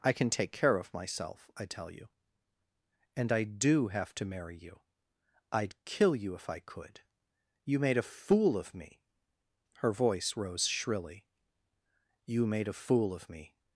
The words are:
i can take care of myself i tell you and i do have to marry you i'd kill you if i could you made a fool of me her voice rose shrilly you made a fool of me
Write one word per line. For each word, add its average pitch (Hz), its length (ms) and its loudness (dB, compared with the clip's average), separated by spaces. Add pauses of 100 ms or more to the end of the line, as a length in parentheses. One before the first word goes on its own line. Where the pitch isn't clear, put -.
i 131 100 4
can 123 160 2
take 104 220 0
care 131 260 4
of 90 160 -6
myself - 640 -8
i 104 80 -6
tell 85 260 -10
you 90 180 -16 (1040)
and 120 160 0
i 113 120 4
do 110 460 2
have 95 260 -4
to 107 100 -4
marry 87 320 -10
you 82 240 -18 (720)
i'd 107 240 -2 (100)
kill 190 300 4
you 101 200 -4
if - 140 -12
i 82 100 -6
could - 420 -16 (640)
you 139 160 0
made 135 180 4
a 120 40 4
fool 196 560 2
of 87 160 -8
me 85 260 -14 (760)
her 113 160 2
voice 101 420 0
rose 92 300 -2
shrilly 95 600 -4 (1000)
you 117 220 2
made 107 200 0
a 101 60 -4
fool 113 400 2
of 87 160 -12
me 78 260 -16 (200)